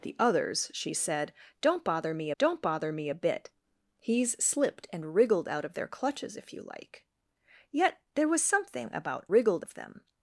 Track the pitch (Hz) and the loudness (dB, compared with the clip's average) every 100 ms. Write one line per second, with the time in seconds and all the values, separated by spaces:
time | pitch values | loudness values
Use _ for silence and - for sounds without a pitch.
0 | - - 233 170 - - - - 156 156 | -12 0 2 4 0 -4 -6 -6 -6 -4
1 | - 151 147 _ - _ 302 359 - 160 | -2 -2 -4 _ -20 _ 2 2 0 0
2 | 160 160 151 143 302 349 180 156 156 156 | -2 -4 -4 2 2 2 -2 0 -2 -2
3 | 147 151 170 - - _ _ _ _ _ | -4 0 0 0 -8 _ _ _ _ _
4 | - 233 240 - - 285 277 - - 175 | 0 2 2 0 0 2 0 -2 -12 -10
5 | 156 170 233 190 147 151 147 - - - | 0 4 4 4 0 -6 -6 -8 -8 -4
6 | 269 277 - - - - - 50 - - | -4 -4 -10 -12 -14 -14 -12 -14 -16 -20
7 | _ _ _ _ _ - _ 285 359 - | _ _ _ _ _ -20 _ 0 0 0
8 | _ - 302 330 - 403 359 - - 156 | _ 0 2 2 4 2 0 -8 -6 -6
9 | 151 123 - 208 226 170 - - - - | -4 -6 4 4 4 0 -4 -14 -16 -16
10 | _ _ | _ _